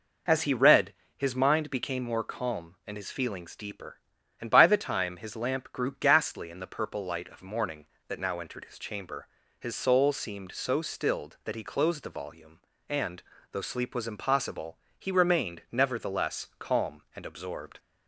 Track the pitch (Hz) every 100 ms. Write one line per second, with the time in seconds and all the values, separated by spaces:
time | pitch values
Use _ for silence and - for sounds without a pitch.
0 | _ _ - 160 147 123 135 131 95 _
1 | _ _ 139 123 135 156 147 131 - 127
2 | 120 113 113 - 127 101 82 90 - 104
3 | 98 - 123 95 85 - 104 - 80 -
4 | _ _ _ _ 113 131 170 202 - 104
5 | 90 90 110 110 120 131 - - 127 135
6 | 139 151 - 104 85 90 92 - 107 104
7 | 92 87 87 - 95 110 101 78 76 _
8 | _ 98 92 87 85 - - - - 104
9 | 87 73 - _ _ _ 120 - 131 127
10 | 139 143 - 101 92 - - 143 160 -
11 | 143 92 76 - - 110 107 143 160 156
12 | 104 80 73 82 78 80 _ _ _ 147
13 | 95 87 _ - _ 101 - 123 120 123
14 | 110 104 - - - 87 80 - _ _
15 | - 185 175 175 95 85 _ 120 135 120
16 | 101 95 80 - - _ - 123 87 76
17 | _ - 87 80 92 82 73 - _ _